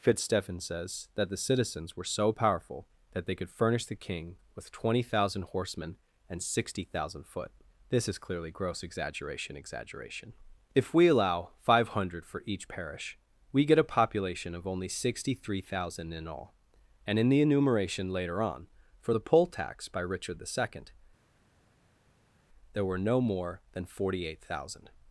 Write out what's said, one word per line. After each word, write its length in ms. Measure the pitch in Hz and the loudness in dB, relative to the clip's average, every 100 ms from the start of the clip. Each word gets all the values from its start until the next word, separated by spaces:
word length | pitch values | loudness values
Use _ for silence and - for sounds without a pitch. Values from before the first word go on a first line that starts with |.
FitzStephen 600 | - 113 - 107 - 87 | 4 2 2 0 0 -10
says 480 | - 87 90 - - | -6 -8 -8 -10 -8
that 140 | - 95 | -4 -2
the 80 | 95 | -2
citizens 580 | - 127 113 87 85 | 0 2 0 -4 -10
were 80 | - | -10
so 280 | - - 104 | -6 0 0
powerful 580 | 110 110 87 - 76 - _ _ | 4 2 2 -4 -14 -14 _ _
that 120 | 92 | -6
they 100 | 87 | -4
could 140 | 92 95 | -6 -6
furnish 360 | - 113 117 | 2 2 2
the 100 | - | -2
King 400 | 104 - 87 82 90 _ | -10 -6 -8 -8 -14 _
with 160 | - - | -18 -16
twenty 320 | - 113 120 | -4 0 2
thousand 420 | 120 107 101 98 90 | 2 2 2 0 -4
horsemen 460 | 95 92 - 80 - _ _ _ | -4 -4 -6 -10 -12 _ _ _
and 120 | 87 | -8
sixty 440 | - - - - | -2 -2 -2 -8
thousand 400 | 90 87 76 76 | -6 -4 -6 -8
foot. 260 | 76 - - - - _ - | -10 -10 -10 -14 -20 _ 0
This 180 | 123 113 | 0 0
is 100 | 92 | -6
clearly 340 | - 87 82 | -6 -6 -6
gross 300 | - 92 85 | -6 -6 -4
exaggeration 760 | 85 - 76 - 73 67 - 71 | -8 -6 -6 -6 -10 -8 -10 -12
exaggeration. 760 | 69 62 58 - 58 - 113 - - - _ | -12 -12 -12 -14 -12 -14 -16 -20 -20 -20 _
If 200 | 135 - | 0 4
we 140 | 165 175 | 6 8
allow 440 | 135 95 87 90 - | 8 4 0 -4 -4
five 280 | - 117 113 | 4 4 4
hundred 360 | 107 92 85 | -2 -2 -6
for 180 | - - | -10 -10
each 240 | - 95 - | -6 -8 -8
parish, 500 | - 82 73 - - _ _ _ | -10 -10 -10 -12 -14 _ _ _
we 120 | 135 | 2
get 140 | 147 156 | 6 6
a 160 | 151 | 6
population 580 | - 113 104 92 87 87 | 4 4 2 -2 -4 -8
of 140 | 85 95 | -6 -4
only 220 | 92 92 | -4 -4
sixty 360 | - 123 120 - | -2 -2 -2 -4
three 380 | 127 - 98 | -4 -2 -4
thousand 500 | - 95 87 - 82 | -2 -4 -4 -6 -8
in 140 | 82 80 | -8 -8
all, 260 | 76 - _ _ _ _ _ - | -10 -14 _ _ _ _ _ 0
and 100 | 107 | 4
in 120 | 120 | 6
the 120 | 139 | 6
enumeration 680 | 151 143 139 113 92 - 92 | 6 6 6 4 2 -2 -2
later 320 | 92 90 90 | -2 -2 0
on, 240 | 110 67 85 - _ - | -2 -4 -14 -20 _ -8
for 140 | - | -2
the 80 | 113 | -2
poll 260 | - 160 175 | 6 6 6
tax 400 | - 82 - - | -2 -8 -10 -8
by 140 | 92 | -6
Richard 380 | 90 92 - 85 | -4 -4 -6 -10
the 80 | - | -8
Second, 440 | - 120 80 - - - _ _ _ _ _ _ _ _ _ _ _ _ _ _ - - | -4 -4 -6 -18 -20 -20 _ _ _ _ _ _ _ _ _ _ _ _ _ _ -20 -8
there 120 | 104 95 | -2 -2
were 120 | 92 | 0
no 240 | 101 127 | 2 2
more 400 | 120 92 87 90 _ | 2 0 -4 -8 _
than 140 | 92 92 | -10 -10
forty 280 | - 95 | -2 -2
eight 300 | 92 82 78 | -2 -6 -10
thousand. 480 | - 78 69 - 95 - - | -8 -8 -8 -14 -18 -20 -20